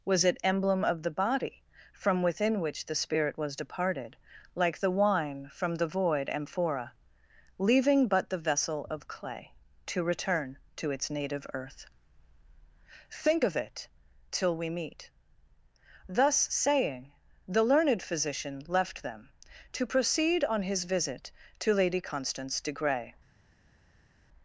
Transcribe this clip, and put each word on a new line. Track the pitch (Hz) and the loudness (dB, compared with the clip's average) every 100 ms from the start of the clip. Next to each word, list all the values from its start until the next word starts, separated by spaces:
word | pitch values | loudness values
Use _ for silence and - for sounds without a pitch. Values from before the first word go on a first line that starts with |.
Was | - 185 | 2 4
it | 180 - | 4 4
emblem | 190 190 196 190 | 0 2 2 2
of | 160 165 | 2 0
the | 160 | -2
body, | 156 202 262 160 - _ - - | 0 0 0 -2 -8 _ -20 -20
from | - 202 180 | -2 0 4
within | 175 165 214 214 | 2 2 0 2
which | 160 - - | -2 -4 -6
the | |
spirit | 156 - 160 147 - | -4 0 0 0 -2
was | 147 139 | -6 -6
departed, | 147 - 185 151 120 - - - - | -10 -2 -2 -2 -8 -16 -20 -20 -14
like | - 175 - | 0 0 2
the | 190 | 0
wine | 185 208 185 151 139 156 | 4 4 4 0 -6 -12
from | - 175 | -4 -2
the | 165 | 0
void | 165 180 185 147 139 | -2 0 2 0 0
amphora, | 151 143 - 170 139 120 - _ _ _ - - - | -4 -4 -2 -2 -2 -6 -14 _ _ _ -20 -20 -2
leaving | 196 262 262 277 240 | 4 6 6 4 6
but | 190 - | 2 0
the | 180 | -2
vessel | 156 147 - 151 - | 0 0 0 -4 -4
of | 151 - | -8 -8
clay | - 135 120 - - - - | -12 -10 -10 -12 -20 -20 -18
to | - 185 | -6 -2
return | 170 175 - 170 135 135 - - | 0 -2 0 -2 -2 -10 -18 -6
to | 151 | -4
its | 135 - | -4 -4
native | 147 139 143 - | -4 -4 -4 -6
earth? | 135 131 - - - _ - - - - - - - - - - | -8 -8 -14 -20 -20 _ -20 -20 -20 -20 -20 -20 -20 -20 -20 -18
Think | - 302 320 | -2 2 2
of | 233 151 | 2 0
it | 110 - - _ - - - | -6 -12 -16 _ -20 -20 -10
till | - 185 165 | -2 0 0
we | 165 | -2
meet." | 170 160 - - _ _ - _ - _ _ - - - | -4 -6 -10 -20 _ _ -20 _ -20 _ _ -20 -20 -4
Thus | 185 277 285 | 2 4 4
saying, | - - 285 294 180 127 139 _ _ - - | -2 0 2 2 2 -2 -14 _ _ -20 -2
the | 202 | 2
learned | 226 285 320 208 | 4 4 4 2
physician | - 160 147 139 143 139 160 | 0 -2 -2 -4 -6 -8 -2
left | 185 180 - | 0 0 -6
them, | 131 110 110 _ - - - | -10 -10 -16 _ -20 -20 -14
to | - 247 | -6 0
proceed | 262 - - 320 349 | 2 2 2 2 2
on | - 220 | 0 0
his | 190 196 | -2 -4
visit | 180 185 156 127 - - - - | -2 -2 -2 -6 -12 -20 -20 -4
to | - | 0
Lady | 202 180 180 | 4 4 2
Constance | - 143 135 - 131 - | -4 -6 -4 -6 -6 -6
de | - | -6
Grey. | 143 151 131 117 - - _ _ _ _ _ _ _ _ _ _ - | -2 0 0 -4 -16 -20 _ _ _ _ _ _ _ _ _ _ -20